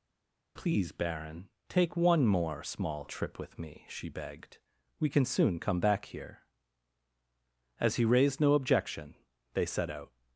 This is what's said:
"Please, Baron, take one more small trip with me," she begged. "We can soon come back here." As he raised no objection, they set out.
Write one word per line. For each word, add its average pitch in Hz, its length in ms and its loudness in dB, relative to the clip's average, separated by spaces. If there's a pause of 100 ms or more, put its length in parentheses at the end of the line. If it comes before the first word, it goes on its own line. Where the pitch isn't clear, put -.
(560)
"Please, 104 340 0
Baron, 82 600 -6 (180)
take 175 260 2
one 170 300 4
more 82 380 2
small 76 420 -4
trip - 340 -6
with - 200 -10
me," 76 300 -12
she - 200 -10
begged. 73 480 -12 (420)
"We 156 120 -2
can 139 160 2
soon 98 320 0
come 90 220 0
back 101 260 2
here." - 400 -12 (1300)
As 120 180 0
he 117 100 2
raised 131 340 4
no 143 140 6
objection, 104 640 0 (360)
they 90 140 0
set 80 240 -4
out. 76 220 -12 (240)